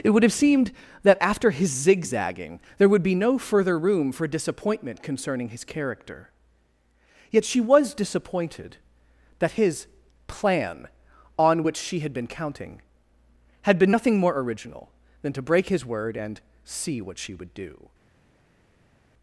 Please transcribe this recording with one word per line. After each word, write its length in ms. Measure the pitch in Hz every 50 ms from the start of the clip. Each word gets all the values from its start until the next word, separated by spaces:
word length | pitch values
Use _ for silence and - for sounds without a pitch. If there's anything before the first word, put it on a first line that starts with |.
| -
It 80 | 214
would 120 | 202 226 220
have 100 | 214 -
seemed 380 | - 285 294 285 269 247 - - - - - - - -
that 140 | 202 190 190
after 300 | - 190 208 - - 220
his 200 | 147 135 190 170
zigzagging 880 | 131 127 139 180 202 185 160 - 123 107 95 90 92 90 87 76 82 - _ - -
there 120 | _ 196 196
would 140 | 208 202 160
be 120 | 190 185
no 220 | 180 202 240 269
further 400 | 247 - - 214 202 190 185 175
room 340 | 156 160 190 208 175 147 135
for 160 | 123 - 165
disappointment 760 | 151 160 156 - - - - - 202 214 - - 127 107 - -
concerning 460 | - 139 131 - 151 135 123 123 110
his 140 | 113 120 -
character; 680 | - - 160 143 131 110 _ - - - - - _ _ _ _ _ _ _ _ _ _ _ _ _ _ _ _ _ _ _ _ _
yet 160 | - 220 214
she 160 | - - 254
was 320 | 226 226 269 294 294 226 -
disappointed 840 | - 202 - - 175 - - - 180 170 156 - - - - - _ _ _ _ _ _ _ _ _ _ _ _
that 240 | _ 170 165 - -
his 280 | 220 180 147 - - - _ _ _ _ _ _ _ -
"plan," 580 | - - - 202 185 156 113 87 85 67 64 - _ _ _ _ _ _ _ _ _
on 280 | - 160 160 165 165 160
which 140 | 160 156
she 200 | - - - 190
had 160 | 170 147 151 123
been 140 | 127 120
counting, 540 | 120 - - 165 147 139 - 95 - - 98 _ _ _ _ _ _ _ _ _ _ _ _ _ _ _ _ -
had 160 | 208 196 165
been 120 | 190 190
nothing 300 | 196 - - 254 220 196
more 180 | 180 175 -
original 540 | 135 127 120 110 104 - - 71 64 - _ _ _ _ _ _ _
than 100 | - 147
to 100 | 135 139
break 280 | 131 139 165 180 190 -
his 160 | 196 160 123
word 320 | 120 117 107 107 113 107
and 240 | 110 107 107 107 - _ _ _ _ _
"see 360 | - - - - 175 143 117
what 160 | 98 95 85
she 160 | - - -
would 220 | 95 85 92 87 _
do." 340 | 104 95 82 - - - _ _ _ _ _ _ _ _ _ _ _ _ _ _ _ _ _ _ _ _ _ _ _ _ _ _ _